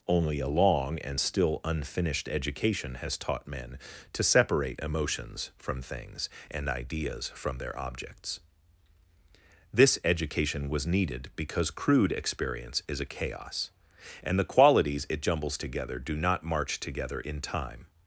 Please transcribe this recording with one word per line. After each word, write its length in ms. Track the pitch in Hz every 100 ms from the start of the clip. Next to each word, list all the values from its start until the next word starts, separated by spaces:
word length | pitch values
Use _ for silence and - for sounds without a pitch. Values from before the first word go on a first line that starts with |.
| -
Only 320 | 87 80 73
a 100 | 67
long 500 | 73 98 73 67 80
and 220 | - 71
still 420 | - 101 85 78
unfinished 640 | 80 80 69 - 82 71 -
education 680 | 76 73 71 113 104 65
has 220 | 64 80 -
taught 300 | - 69 -
men 320 | 69 60 62 - - -
to 100 | -
separate 560 | 104 131 120 78 67 -
emotions 720 | 76 78 76 - 55 50 - _
from 240 | - 65
things 480 | 62 62 50 50 - - -
and 200 | 76 69
ideas 600 | 64 62 78 73 57 -
from 280 | - - 64
their 200 | 65 62
objects. 600 | 65 62 - - - - - _ _ _ _ - _ _ _ - - - -
This 260 | 104 135 -
education 680 | 85 82 78 - 73 73 71
was 160 | 73 78
needed 440 | 95 85 64 - -
because 340 | - - 82
crude 420 | - - 143 90
experience 720 | - - - 65 60 58 - -
is 120 | 71
a 60 | 71
chaos, 640 | - 69 50 - - - _ _ - - -
and 160 | - 92
the 60 | 92
qualities 600 | - 143 120 73 71 -
it 120 | 76
jumbles 360 | 90 82 73 -
together 420 | 69 69 64 62
do 160 | 67 78
not 280 | 87 90
march 360 | 82 80 71 -
together 400 | - 69 65 67
in 220 | 76 76
time. 460 | - 82 64 60 71 _